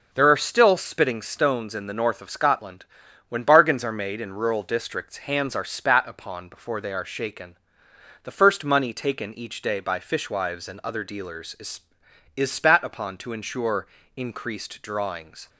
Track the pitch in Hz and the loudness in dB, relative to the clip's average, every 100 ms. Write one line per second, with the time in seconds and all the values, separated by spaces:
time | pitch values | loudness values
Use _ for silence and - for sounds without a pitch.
0 | _ - 143 143 - - 226 180 - - | _ 4 6 6 4 6 6 6 0 0
1 | 139 113 - - 147 123 110 104 101 107 | 0 0 -6 0 2 2 -4 -8 -6 0
2 | 117 107 95 - 147 127 101 90 - _ | 0 0 -10 0 0 0 -4 -16 -20 _
3 | - - _ 120 123 156 156 131 120 110 | -20 -20 _ -4 8 8 8 0 -2 -4
4 | 98 107 104 98 117 113 98 117 - 92 | -6 -6 -8 -2 -2 -2 -2 -4 -2 -8
5 | - - - 143 139 104 95 - 139 123 | -8 -14 -4 -2 -2 -4 -4 -2 4 4
6 | 117 - 107 90 90 - - 110 101 95 | 2 -12 -10 -10 -12 -16 -8 -6 -4 -6
7 | 87 - 110 - 90 85 _ _ _ _ | -6 -8 -8 -8 -18 _ _ _ _ _
8 | - - - - 196 - 143 139 127 110 | -20 -16 -16 4 4 4 2 2 2 -2
9 | 143 139 104 113 117 - 117 101 95 92 | -4 -2 -8 -8 -10 -6 -4 -2 -2 -4
10 | - 156 - 101 92 87 90 92 - 110 | -2 -4 -2 -2 -2 -4 -10 -10 -8 -6
11 | 98 101 90 82 82 - 82 - _ _ | -8 -8 -8 -10 -12 -10 -10 -10 _ _
12 | _ _ _ - 135 - 156 170 - - | _ _ _ -4 -2 2 6 6 4 -6
13 | 101 95 123 113 - 127 117 101 - _ | -8 -6 -8 -8 -6 -4 -2 -2 -4 _
14 | _ - 123 - 120 104 - - - 104 | _ -10 -8 -8 -8 -8 -10 -12 -6 -4
15 | 101 85 80 78 - | -4 -6 -12 -20 -20